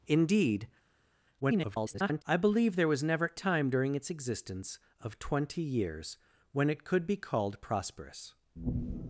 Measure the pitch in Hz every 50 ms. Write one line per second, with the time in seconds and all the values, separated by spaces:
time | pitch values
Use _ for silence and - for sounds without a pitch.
0 | _ - 151 156 165 156 202 220 185 120 104 101 113 - _ _ _ _ _ _
1 | _ _ _ _ _ _ _ _ 135 226 233 196 156 104 - 113 110 107 - -
2 | 196 202 151 151 - - 156 175 185 208 208 233 233 233 180 180 170 156 151 131
3 | 147 160 160 156 170 165 - - - 190 175 156 143 131 131 131 131 135 139 143
4 | - - 175 151 131 123 110 - - - 95 92 95 - - - _ _ _ _
5 | - 113 - _ - - 147 143 147 - - 175 165 143 131 117 98 85 78 78
6 | 82 - - _ _ _ _ _ _ _ - 139 143 147 151 147 _ - 185 185
7 | 170 170 202 202 - - - 117 101 101 101 - - - 113 101 - - - -
8 | 73 67 - - - - - _ _ _ _ 82 82 - - - - - - -
9 | -